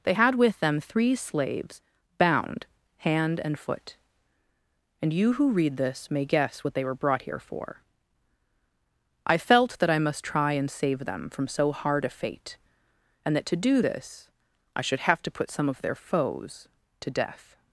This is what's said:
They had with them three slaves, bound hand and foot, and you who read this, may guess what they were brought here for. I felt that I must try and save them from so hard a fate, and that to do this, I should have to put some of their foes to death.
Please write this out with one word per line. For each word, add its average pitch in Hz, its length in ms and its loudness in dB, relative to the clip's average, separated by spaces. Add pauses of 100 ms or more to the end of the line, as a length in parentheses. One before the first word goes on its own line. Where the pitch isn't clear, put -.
They 190 100 0
had 240 260 4
with 240 240 4
them 151 200 2
three 240 360 0
slaves, - 680 -6 (360)
bound 160 480 2 (360)
hand 160 380 0
and 151 180 -4
foot, - 380 -8 (1040)
and 156 120 0
you 214 220 2
who 277 180 2
read 156 240 2
this, 131 340 -4
may 143 140 0
guess 143 420 0
what 143 100 -4
they - 80 -2
were 131 120 -4
brought 135 280 0
here - 180 -8
for. - 420 -12 (1400)
I 165 100 4
felt 240 440 4
that 170 100 2
I 156 80 4
must 151 260 0
try 147 300 2
and 139 160 0
save 135 340 -2
them 90 240 -8
from - 180 -4
so 147 260 0
hard 143 340 0
a 123 40 -4
fate, - 460 -10 (680)
and 151 140 0
that - 100 -2
to - 100 -2
do 247 260 2
this, - 500 -6 (460)
I 127 60 0
should - 180 -2
have - 240 0
to - 80 -4
put - 180 -6
some 147 180 -2
of 135 140 -6
their - 140 -2
foes - 720 -4 (320)
to - 100 -8
death. - 460 -6 (180)